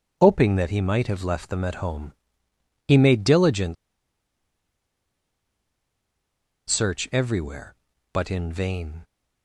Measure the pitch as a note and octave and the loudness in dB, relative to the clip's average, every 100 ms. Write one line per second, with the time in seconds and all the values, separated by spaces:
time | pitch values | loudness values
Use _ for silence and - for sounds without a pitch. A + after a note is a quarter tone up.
0 | _ _ G3 - A2 F#2+ E2+ G2+ F#2 A2 | _ _ 4 6 2 2 0 -2 0 -2
1 | B2 F#2+ F#2 F2 - F#2+ F#2 - F2+ D2+ | -2 -4 -4 -6 -6 -6 -6 -6 -8 -8
2 | D2+ _ _ _ _ _ _ _ - C#3 | -12 _ _ _ _ _ _ _ 4 6
3 | C3+ B2 G2 D#3+ F3 G2+ F2+ E2 _ _ | 6 4 4 4 4 0 -6 -8 _ _
4 | _ _ _ _ _ _ _ _ _ _ | _ _ _ _ _ _ _ _ _ _
5 | _ _ _ _ _ _ _ _ _ _ | _ _ _ _ _ _ _ _ _ _
6 | _ _ _ _ _ _ - - G#2+ E2+ | _ _ _ _ _ _ -8 -2 -2 -4
7 | - B2+ B2+ G#2 D2 C#2 - _ _ _ | -4 -4 -2 -4 -6 -12 -18 _ _ _
8 | _ F#2+ F2+ F#2 E2+ E2 F#2 F#2 D#2+ D#2+ | _ -6 -4 -4 -4 -4 -4 -6 -8 -14
9 | - _ _ _ | -20 _ _ _